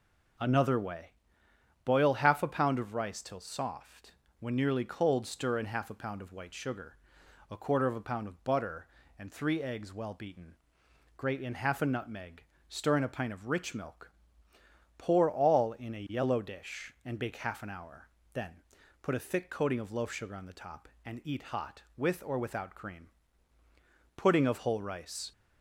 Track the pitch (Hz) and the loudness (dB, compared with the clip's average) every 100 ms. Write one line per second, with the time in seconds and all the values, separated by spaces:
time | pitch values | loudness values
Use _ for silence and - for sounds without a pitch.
0 | _ _ _ _ 120 135 135 123 95 85 | _ _ _ _ 4 6 6 2 0 -8
1 | - _ _ _ _ _ _ _ - 131 | -12 _ _ _ _ _ _ _ 4 6
2 | 147 123 147 147 151 - 143 127 107 113 | 6 8 6 6 0 2 2 2 0 -4
3 | 110 92 - 95 - - 127 80 - - | -4 -6 -12 -14 -10 -4 -4 -6 -16 -20
4 | - _ _ _ 117 123 139 131 113 - | -20 _ _ _ -2 2 2 2 -2 2
5 | 170 131 110 - 131 117 107 113 - - | 4 4 0 -4 0 0 0 -4 -6 -8
6 | 113 98 92 95 87 - 135 104 78 - | -8 -8 -10 -12 -12 -8 -6 -6 -10 -18
7 | _ - - - - 104 - 139 131 117 | _ -20 -20 -20 -16 -10 0 4 4 0
8 | 107 117 104 87 - 135 107 80 - - | -4 -4 -4 -6 0 0 0 -8 -14 -20
9 | _ - 98 - 147 160 135 117 101 98 | _ -16 -14 -4 0 0 -2 -6 -8 -8
10 | 110 98 101 92 85 - _ _ _ _ | -8 -8 -12 -12 -18 -20 _ _ _ _
11 | _ - 131 135 131 120 135 139 147 127 | _ -4 -2 -2 -4 0 0 2 2 2
12 | 117 104 87 82 _ _ _ - 151 147 | -2 -10 -12 -16 _ _ _ -2 4 4
13 | 131 - 123 98 107 170 - 110 82 - | 2 -2 -4 -4 -4 -4 -2 -8 -8 -14
14 | - _ _ _ _ _ _ - _ - | -20 _ _ _ _ _ _ -20 _ -8
15 | - 175 160 - 143 151 113 113 120 110 | 4 6 6 6 6 8 4 -2 -8 -8
16 | 101 113 131 123 101 92 - - - - | -4 2 4 4 0 -10 -10 -12 -14 -14
17 | 120 117 117 - 117 117 107 95 85 71 | -10 -4 -6 -2 -4 -4 -8 -10 -12 -16
18 | - _ _ 127 92 85 _ - - _ | -20 _ _ -8 -8 -12 _ -20 -20 _
19 | - 127 - 180 - - 143 123 104 113 | -4 -4 -2 -4 -4 -2 0 0 -2 -4
20 | 117 - 104 98 92 90 92 78 - _ | -4 -4 -8 -10 -12 -14 -14 -14 -16 _
21 | 117 117 151 135 - 110 76 - - - | -12 -10 -6 -6 -4 -6 -6 -12 -20 -2
22 | 147 180 - 131 120 107 95 - 104 85 | 0 0 -4 -2 -2 -4 -8 -10 -12 -12
23 | 85 _ _ _ _ _ _ _ _ _ | -18 _ _ _ _ _ _ _ _ _
24 | _ - 190 170 131 117 - 110 101 92 | _ 2 4 6 4 2 0 -2 -4 -8
25 | 82 - - _ _ _ | -10 -10 -12 _ _ _